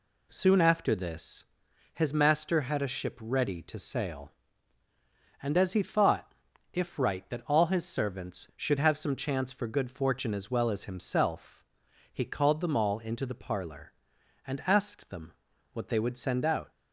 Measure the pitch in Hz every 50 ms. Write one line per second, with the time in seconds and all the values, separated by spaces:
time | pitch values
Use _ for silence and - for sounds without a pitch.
0 | _ _ _ _ _ _ - - - 185 190 190 165 165 165 - - - 113 90
1 | 90 85 82 82 - - - - - _ _ _ _ _ _ _ _ _ _ -
2 | 160 135 147 151 147 151 151 - - - 175 156 135 123 151 143 139 131 - -
3 | - 120 - - 113 113 127 131 127 107 92 85 - - - 101 - - - 127
4 | 104 90 78 71 71 71 _ _ _ _ _ _ _ _ _ _ _ _ _ _
5 | _ _ _ _ _ _ _ _ - 143 151 175 190 180 - 220 190 - - 214
6 | 208 175 - 87 - _ _ _ _ _ _ _ _ _ - 120 113 - - -
7 | 131 104 95 95 - _ 123 117 - - 147 156 170 156 190 180 - - - -
8 | 113 104 92 95 90 92 - - - _ _ - - - 147 131 147 160 151 -
9 | - 156 135 127 - - 139 135 127 127 - - 127 113 113 139 131 123 - -
10 | 135 135 131 135 - 117 104 101 98 - 123 120 120 117 104 98 - - 92 87
11 | - - - 170 135 90 82 - - - - - _ _ _ _ _ _ _ _
12 | _ _ _ - 123 - - - 147 147 151 156 170 165 147 117 107 104 101 110
13 | 110 113 117 - 139 120 117 - - - 117 101 92 80 73 82 82 - _ _
14 | _ _ _ _ _ _ _ _ _ - 135 135 - - 196 208 190 - - -
15 | - _ 101 85 80 82 - _ _ _ _ _ _ _ _ 113 - - 120 110
16 | 110 123 123 - - 135 123 127 127 160 156 101 76 - _ _ _ _